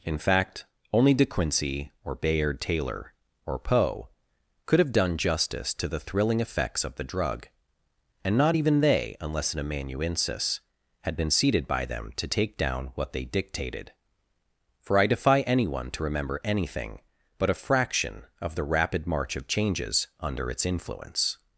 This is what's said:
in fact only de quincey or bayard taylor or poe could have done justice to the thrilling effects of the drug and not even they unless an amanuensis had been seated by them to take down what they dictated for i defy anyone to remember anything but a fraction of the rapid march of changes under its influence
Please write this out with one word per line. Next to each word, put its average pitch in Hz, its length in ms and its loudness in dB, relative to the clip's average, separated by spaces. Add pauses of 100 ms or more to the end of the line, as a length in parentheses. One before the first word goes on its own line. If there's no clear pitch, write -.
in 80 140 -2
fact - 480 0 (260)
only 135 220 6
de 131 120 6
quincey 73 640 -2 (120)
or 67 120 -4
bayard 76 440 0
taylor 67 540 -4 (320)
or 67 140 -4
poe 65 500 0 (560)
could 156 140 4
have 156 120 2
done 92 260 2
justice - 560 -2
to - 140 -6
the 76 120 -4
thrilling 110 400 0
effects - 440 -2
of 67 120 -6
the 71 80 -8
drug 65 440 -4 (760)
and 98 140 2
not 156 200 4
even 151 260 4
they 76 400 2
unless 78 320 -2
an 76 60 -2
amanuensis 71 1040 -4 (400)
had 78 160 -4
been 80 140 0
seated 107 360 2
by 64 180 0
them 57 320 -8
to - 100 -6
take - 300 -2
down 67 380 -2
what - 180 -4
they 65 120 -4
dictated - 680 -6 (920)
for 98 160 2
i 101 100 8
defy 135 340 4
anyone 80 500 0
to - 120 -4
remember 73 400 -2
anything 82 580 -2 (360)
but 95 120 2
a 95 60 2
fraction - 680 -2 (180)
of 80 140 -6
the 78 100 -2
rapid 80 420 0
march 73 300 -2
of 67 100 -8
changes 82 640 -2 (100)
under 65 320 -4
its - 140 -4
influence - 760 -4 (180)